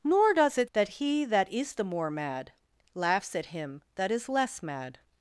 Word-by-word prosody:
Nor 405 +8 +6
does 295 -6 +4
it 245 -1 +2
that 205 -1 +3
he 290 +1 +1
that 195 -5 +2
is 260 +5 -3
the 220 - -2
more 170 -4 -3
mad, 145 -4 -6 0.4
laughs 180 +2 0
at 160 - -3
him 150 -4 -10
that 190 +2 -1
is 235 +2 -2
less 265 -3 0
mad. 135 -5 -9
200 Hz, 195 wpm, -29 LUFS, 160-265 Hz, 0.4 s, Nor